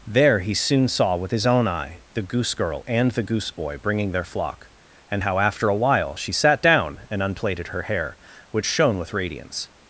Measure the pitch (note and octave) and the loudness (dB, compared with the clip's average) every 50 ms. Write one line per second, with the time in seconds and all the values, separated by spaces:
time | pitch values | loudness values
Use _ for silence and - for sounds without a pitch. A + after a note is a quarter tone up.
0 | - A2 G#2 B2 D3 C#3+ A#2 G2 F2+ G#2 G2+ - - - C#3+ C3+ C3 A#2 - - | -12 0 2 4 6 6 4 4 0 -2 -2 -2 0 2 2 2 2 2 2 0
1 | A#2+ F#2+ F2+ F2 F#2 F#2 A#2+ A2 G#2 B2+ B2 B2+ A#2 G2 F2 D#2+ C#2+ C#2+ E2+ F2 | 2 2 2 -2 -2 -2 -2 0 2 4 4 4 2 2 0 -2 -6 -8 -12 -18
2 | - _ - A2+ G2 F#2 - A#2+ A#2+ - - - G2+ E2+ D2+ C#2 - - A#2 A#2 | -20 _ -8 -8 -6 -2 -2 -2 -2 -2 -2 -2 -2 -2 -2 -6 -4 -2 0 2
3 | B2+ B2+ A2 B2+ G#2+ - A2+ A2 G2+ - - - D#2+ D2 D2 C#2+ - G#2 G#2 G#2 | 2 2 0 -2 -2 -2 -2 -2 -2 -6 -8 -6 -6 -6 -6 -4 -2 -2 0 0
4 | G#2 G2 F2 F#2 F2 - - G2+ E2+ C#2+ - - - - - - _ _ - - | 0 0 -2 -2 -4 -2 -4 -4 -4 -4 -6 -10 -18 -20 -20 -20 _ _ -20 -20
5 | _ - G#2 G2+ F#2+ G2+ F#2+ F#2+ G2+ G#2 - - A2+ G#2+ G2+ G#2 A#2 C3+ C3+ G#2 | _ -6 -4 -2 0 0 2 2 2 2 2 2 0 0 2 2 2 2 2 2
6 | E2 C#2 C#2+ - - - G2 - - D3 D3 - - E3 E3 C3+ F2+ D2+ D2 - | 2 -2 -6 -8 -8 -6 -4 2 4 4 4 6 4 4 4 4 2 -2 -6 -12
7 | - - G#2+ G2 F#2+ G2 F#2+ - - G#2 F#2 E2+ E2+ - - F#2 - - G#2+ F2+ | -10 -6 -2 -2 0 -2 -2 -2 -2 -2 -2 -2 -6 -6 -6 -6 -4 -2 -2 -2
8 | D#2+ C2+ - _ - - - - - - - A2 G2+ - - - D#3+ C3 G#2 F#2 | -2 -4 -8 _ -20 -20 -20 -20 -18 -4 -4 -2 -2 -2 0 2 2 2 2 0
9 | E2+ - - G2+ F#2 E2+ D2 A#1+ - - - - - - _ _ _ | -4 -4 -4 -4 -4 -4 -6 -10 -12 -12 -12 -12 -12 -12 _ _ _